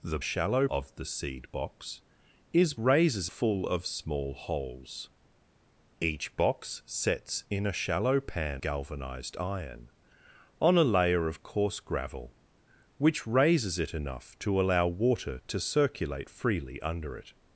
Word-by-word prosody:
The - - -3
shallow 135 +2 +2
of 70 - -4
the - - -8
seed 65 -3 -5
box - - -7 0.5
is 170 -3 +5
raises 125 - +4
full 100 0 0
of 90 0 -1
small 70 -5 -3
holes. 65 -2 -7 0.9
Each 80 -3 -1
box - - 0
sets - - -1
in 100 0 -1
a 100 - 0
shallow 125 +11 +2
pan 75 - -4
galvanized 70 -3 -6
iron, 85 -11 -6 0.7
on 175 +2 +7
a 170 - +9
layer 90 - +4
of 80 0 -9
coarse 105 -1 -1
gravel, - - -6 0.6
which 155 +2 +3
raises 125 - +4
it 80 - -2
enough 70 -5 -7
to 100 -2 0
allow 90 -2 +4
water 105 - 0
to - - -3
circulate 75 - 0
freely 70 +1 -2
under 80 -1 -5
it. - - -15
90 Hz, 135 wpm, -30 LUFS, 70-115 Hz, 0.9 s, a